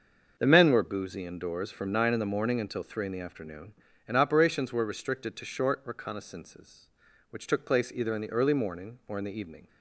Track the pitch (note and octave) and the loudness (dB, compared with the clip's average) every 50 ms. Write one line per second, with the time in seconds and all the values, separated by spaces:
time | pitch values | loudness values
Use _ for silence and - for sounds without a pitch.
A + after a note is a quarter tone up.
0 | _ _ _ _ _ _ _ _ B2+ C3+ D#3 F3 F3+ D#3 C3 A2+ F#2 D#2+ G2+ G2 | _ _ _ _ _ _ _ _ 4 8 8 10 10 10 8 6 4 2 -2 -4
1 | F#2+ F#2+ G2 G2 F#2 F2 F2 F2 F2 F2 E2+ F2 G2 - - - G2+ G2 G2+ A2 | -4 -4 -6 -6 -6 -6 -8 -6 -4 -4 -4 -4 -6 -6 -6 -6 -4 0 2 2
2 | A#2 A#2 A#2+ A2+ G#2+ G2+ G2+ G#2 G#2+ A#2+ B2 A#2+ G#2+ G2 - G2 E2+ - - A2+ | 2 2 2 0 0 0 0 0 0 0 0 -2 -2 -4 -6 -8 -8 -6 -6 -6
3 | G2+ G2 F#2+ F#2 F2+ F2 - - D#2+ D#2 D#2 D2+ E2 G#2 - _ _ _ _ _ | -4 -4 -6 -6 -8 -10 -10 -12 -14 -12 -12 -14 -14 -16 -18 _ _ _ _ _
4 | _ - A#2 B2+ C#3+ C#3 D3+ D#3 E3 E3 D#3+ - C3+ A#2+ B2 A#2 A2+ G#2 G2 - | _ -2 2 2 2 4 4 4 4 4 2 -2 -4 -2 0 -2 -2 -2 -4 -6
5 | - - C3 - - A#2 - - - - - - C3 C3 C#3 - _ B2 A2+ - | -4 -6 -6 -4 -6 -8 -8 -8 -14 -10 -4 -2 0 0 0 -2 _ -12 -12 -10
6 | - A2+ G#2 G#2 - - - F2 D#2 - - - - - - - _ _ _ _ | -8 -8 -8 -8 -10 -12 -14 -14 -14 -16 -20 -20 -20 -20 -20 -20 _ _ _ _
7 | _ _ _ _ _ _ - A2+ - - D3+ C#3 - - C#3 B2 B2 - - B2+ | _ _ _ _ _ _ -14 -14 -2 -2 -2 -2 2 2 2 2 2 0 -4 -4
8 | A#2 A2 A2 G#2+ G#2+ - - A#2 C3 C#3+ D3 C#3 A2+ F#2+ F2 F2 F#2 A2 A#2+ B2+ | -2 -2 -2 -2 -4 -2 0 2 2 4 4 2 0 -2 -4 -8 -10 -12 -14 -16
9 | _ - G#2+ G2+ G2+ G2+ G2 A2 G2+ E2 D2+ C#2+ F2+ _ _ _ | _ -8 -6 -4 -4 -4 -6 -6 -8 -8 -10 -18 -20 _ _ _